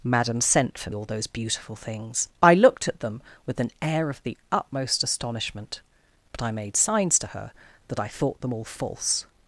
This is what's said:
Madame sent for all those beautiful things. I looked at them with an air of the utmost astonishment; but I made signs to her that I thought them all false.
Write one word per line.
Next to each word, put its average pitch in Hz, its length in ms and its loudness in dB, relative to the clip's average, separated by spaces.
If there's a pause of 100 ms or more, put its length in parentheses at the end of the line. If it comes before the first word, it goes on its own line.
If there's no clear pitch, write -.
Madame 120 380 2
sent - 360 2
for - 180 -8
all 104 100 -6
those 107 220 -4
beautiful 113 480 -6
things. 110 540 -6 (140)
I 175 120 10
looked 233 340 6
at - 120 -6
them 110 220 -6 (240)
with 127 140 -4
an 117 100 0 (100)
air 160 300 0
of - 120 -10
the - 140 -6 (160)
utmost 135 500 -2
astonishment; - 800 -6 (520)
but - 100 -6
I 113 80 0
made 107 260 -4
signs 208 440 2
to - 80 -6
her - 240 -10 (360)
that - 100 -4
I 107 100 -2
thought - 320 -2
them 127 120 -2
all 110 120 -6
false. - 600 -4 (220)